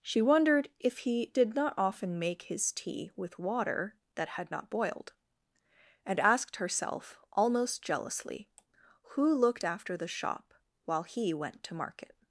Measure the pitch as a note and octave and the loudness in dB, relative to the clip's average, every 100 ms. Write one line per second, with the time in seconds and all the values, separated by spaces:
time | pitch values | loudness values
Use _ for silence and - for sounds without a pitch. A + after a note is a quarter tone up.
0 | - A#3 A3+ D#4 D#4 D4 C#4+ _ B3 B3 | 0 2 6 6 8 6 2 _ -2 0
1 | B3+ A#3+ A3+ C4 A3+ C#4 D4 - F#3+ G3 | -2 0 0 4 4 4 0 2 0 0
2 | F#3+ E3+ E3+ E3+ - F#3 - - - C#3+ | -4 -2 -2 -4 -8 -2 -2 -2 -8 -8
3 | - - F3 - F3+ A#3+ G3+ - G3 _ | -8 -8 -10 -6 -4 -2 -2 -2 -4 _
4 | _ - E3 - F3+ D#3 - A3 G#3+ - | _ -8 -6 -6 -8 -8 -6 -2 -2 -4
5 | - _ _ _ _ _ _ _ _ _ | -14 _ _ _ _ _ _ _ _ _
6 | - F3+ G3+ B3 - - F#3+ - - - | -4 4 4 4 0 -6 -2 -2 -2 -6
7 | - - _ - A#3 A#3+ B3 - - D3+ | -10 -20 _ 2 2 2 0 -4 -4 -4
8 | - - - - - _ _ _ _ _ | -4 -8 -8 -12 -12 _ _ _ _ _
9 | - - D4+ C#4+ A#3+ A#3+ E3+ F3 - F3+ | -8 0 2 6 4 2 -4 -4 -6 -6
10 | E3+ - - - _ _ _ _ - D#3+ | -6 -4 -4 -4 _ _ _ _ -4 -2
11 | F3 - G#3 D3+ D3 - - E3 - - | -2 -4 -2 -2 -6 -10 -12 -8 -8 -10
12 | - _ _ | -18 _ _